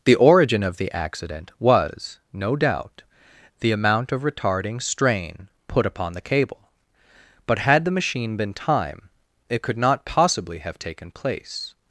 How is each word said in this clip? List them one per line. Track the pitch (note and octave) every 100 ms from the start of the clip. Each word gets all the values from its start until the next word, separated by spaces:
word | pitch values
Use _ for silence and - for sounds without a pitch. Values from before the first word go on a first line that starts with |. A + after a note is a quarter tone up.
The | -
origin | A#2+ C3 F3+ C#3+ A2
of | F#2+ F2
the | F#2+
accident | F2 D#2+ - E2 D#2 F2 _
was, | A2+ A#2 D#2 - - - _
no | G2 G2
doubt, | C#3+ D3 D#2 - - _ _ _ - _ _
the | A#2
amount | G#2+ G#2 A2 B2
of | C3
retarding | D3 - G#2 F#2+ G2+ A#2+
strain | - - C3 G#2 E2 E2 F#2+ _ -
put | -
upon | G2+ - F2
the | F2
cable, | - C#3 C3 - _ _ _ _ _ _ _ _
but | - A2+
had | C#3 D3+
the | E3+
machine | F#3 F3+ C3 A2+
been | G#2+ G#2
time, | G2 - C#3 D2+ - _ _ _ _ _
it | A#2
could | - A2+
not | B2+ C#3
possibly | - - F3 - E2+ E2
have | E2+ -
taken | E2+ D#2+ F2
place. | - C3+ G#2 - - - _ _